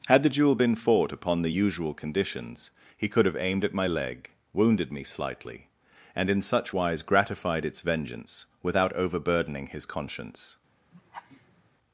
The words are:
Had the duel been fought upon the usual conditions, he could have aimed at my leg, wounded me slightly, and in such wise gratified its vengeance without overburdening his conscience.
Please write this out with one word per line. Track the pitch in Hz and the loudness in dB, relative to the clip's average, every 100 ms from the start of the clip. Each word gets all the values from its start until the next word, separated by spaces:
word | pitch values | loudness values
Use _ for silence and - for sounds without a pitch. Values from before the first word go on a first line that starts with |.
| - | 6
Had | 135 | 6
the | 143 | 6
duel | 135 147 | 2 2
been | 123 123 | 4 2
fought | 113 - 107 78 | 2 4 4 2
upon | - 90 85 | -2 -2 0
the | 82 | 0
usual | 85 101 87 80 | 2 0 0 -6
conditions, | 73 78 82 95 65 58 123 - _ - _ | -6 -4 -2 -2 -6 -12 -14 -16 _ -20 _
he | 104 | 0
could | 151 | 4
have | 135 71 | 4 2
aimed | 92 98 | -2 0
at | 98 | 0
my | 98 | 0
leg, | 92 80 65 64 - _ _ | 0 -2 -4 -8 -16 _ _
wounded | 90 113 104 71 | 2 4 4 0
me | 71 | -6
slightly, | - - 71 60 62 57 _ _ _ - - | -8 -6 -6 -8 -14 -16 _ _ _ -20 -12
and | - 95 | -4 0
in | 98 | 0
such | - 120 - | 2 0 0
wise | 98 87 80 | -2 0 -2
gratified | - 98 101 98 90 80 | 4 4 4 -4 -2 -2
its | 76 - | -4 -4
vengeance | 85 82 65 58 - - - _ | -2 -2 -2 -10 -12 -12 -14 _
without | 90 92 92 | -2 2 2
overburdening | - 92 85 76 85 78 69 71 | 0 -2 -2 0 0 0 -6 -10
his | 76 | -10
conscience. | - 80 69 - - - - - _ _ _ 175 _ - _ - _ _ _ _ _ | -8 -8 -8 -10 -12 -12 -12 -12 _ _ _ -20 _ -20 _ -20 _ _ _ _ _